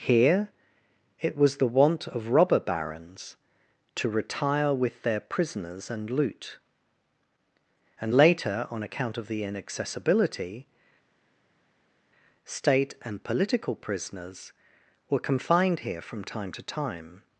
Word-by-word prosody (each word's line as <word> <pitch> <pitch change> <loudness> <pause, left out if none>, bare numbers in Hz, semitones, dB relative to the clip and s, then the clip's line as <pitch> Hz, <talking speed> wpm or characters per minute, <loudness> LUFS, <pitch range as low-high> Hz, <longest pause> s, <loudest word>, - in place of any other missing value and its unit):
Here 145 - +5 0.7
it 165 -2 -2
was 140 -1 +5
the 135 - +3
wont 145 +7 +4
of 115 -2 -6
robber - - +6
barons 85 +4 -6 0.6
to - - -1
retire 140 +6 0
with 125 -3 -2
their 115 -3 +1
prisoners 100 - -5
and 110 -2 -6
loot; 140 +2 -2 1.4
and 110 +2 -1
later, 145 - +6
on 115 -2 -6
account 115 +2 -5
of 115 -2 -7
the 110 -2 -3
inaccessibility, 100 +3 -2 1.8
state 135 -1 +1
and 105 -4 -8
political 205 +5 0
prisoners 95 -2 -8 0.6
were - - +3
confined 170 +6 +2
here 85 - -6
from 105 -1 -10
time 100 -3 -7
to - - -10
time. 95 - -7
120 Hz, 115 wpm, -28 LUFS, 100-145 Hz, 1.8 s, robber